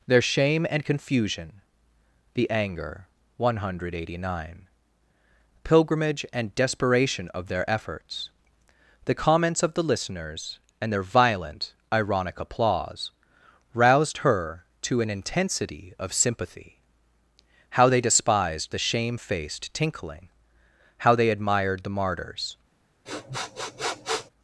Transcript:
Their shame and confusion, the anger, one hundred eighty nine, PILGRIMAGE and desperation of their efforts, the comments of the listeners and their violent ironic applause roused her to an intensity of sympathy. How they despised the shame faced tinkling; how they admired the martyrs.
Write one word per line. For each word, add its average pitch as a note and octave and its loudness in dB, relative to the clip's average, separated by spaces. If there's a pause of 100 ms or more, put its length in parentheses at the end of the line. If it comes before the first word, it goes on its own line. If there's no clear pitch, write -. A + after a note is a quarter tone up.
Their B2+ 8
shame D3+ 0
and D3 -2
confusion, A2+ -2 (800)
the - -2
anger, F#2+ -4 (300)
one A#2 0
hundred F2+ -6
eighty E2+ -6
nine, E2 -10 (960)
PILGRIMAGE D#3 2
and A#2 -4
desperation B2+ 2
of F2+ -8
their F2+ -2
efforts, - -6 (760)
the C3 0
comments E3 2
of D#3+ -2
the F3 0
listeners F2+ -4 (220)
and A2+ -4
their G2+ 0
violent F#2+ 2 (180)
ironic G2 0
applause - -2 (640)
roused C3 6
her F2 0 (160)
to B2 0
an G#2+ -2
intensity G2 -4
of F#2+ -6
sympathy. - -6 (920)
How B2+ 6
they B2+ 4
despised G2 2
the G2+ -6
shame A#2+ -2
faced - -6
tinkling; F#2 -6 (720)
how A#2+ 6
they A#2 4
admired G2+ 0
the G2+ -8
martyrs. F#2 -4 (1900)